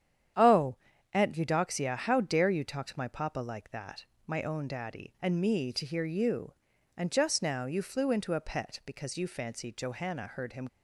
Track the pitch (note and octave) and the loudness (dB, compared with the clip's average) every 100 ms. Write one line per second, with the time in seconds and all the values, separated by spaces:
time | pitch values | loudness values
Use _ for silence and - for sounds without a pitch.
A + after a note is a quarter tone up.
0 | _ _ _ - A#3 G3 C3+ - _ _ | _ _ _ 6 10 10 6 -4 _ _
1 | _ G3 G#3 D3+ D#3+ D#3+ F3+ - C3+ B2+ | _ 2 2 2 2 2 2 -2 -2 -2
2 | - C4 F#3 D#3+ F#3 F3 C3+ C#3+ C3 - | 2 2 4 4 4 2 -2 -6 -8 -6
3 | B2 - D#3 C3 A#2+ A2 - A2+ G2 - | -6 -4 -4 -4 -6 -8 -8 -12 -10 -14
4 | - _ - D#3+ - D#3 C#3 C3 A#2 G2+ | -18 _ -6 -4 -4 -4 -4 -6 -8 -10
5 | - _ F3+ F3 G3 G#3 B2+ - C#3 E3 | -16 _ 0 2 2 2 0 -4 -4 -4
6 | D#3+ F3 A#3+ C#3 - _ _ _ _ - | -2 0 0 0 -6 _ _ _ _ -4
7 | F3 - - - E3 C3 B2+ F3+ F#3 B3+ | 0 2 2 0 0 -2 -2 -4 -4 -2
8 | C#4 A3 F#3+ D#3+ - D#3 G#2+ - - - | 0 0 0 -4 -2 -6 -6 -12 -12 -10
9 | C#3 - F3+ - A#2 A2+ A#2+ - B2+ B2 | -8 -6 -6 -6 -8 -8 -12 -8 -8 -6
10 | F3+ D#3+ G2 - B2 C3 B2+ _ | -6 -6 -8 -8 -8 -8 -12 _